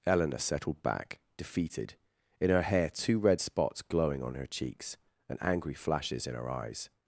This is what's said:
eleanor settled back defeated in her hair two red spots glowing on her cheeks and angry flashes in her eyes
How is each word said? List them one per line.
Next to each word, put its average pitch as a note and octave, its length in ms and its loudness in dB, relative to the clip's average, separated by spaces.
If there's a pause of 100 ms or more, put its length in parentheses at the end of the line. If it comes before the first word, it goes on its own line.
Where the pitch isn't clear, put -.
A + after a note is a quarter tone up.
eleanor E2+ 340 4
settled D2 420 -2
back G1+ 380 -4 (180)
defeated - 580 -4 (440)
in F#2 100 4
her F#2 140 6
hair F#2 260 2
two A2+ 300 0
red G2+ 220 6
spots - 420 -2
glowing D2 420 0
on B1+ 120 -6
her C2+ 120 -6
cheeks - 500 -8 (320)
and - 120 -6
angry E2 340 0
flashes D2+ 500 -2
in B1+ 100 -6
her A#1+ 140 -6
eyes A#1 400 -8 (180)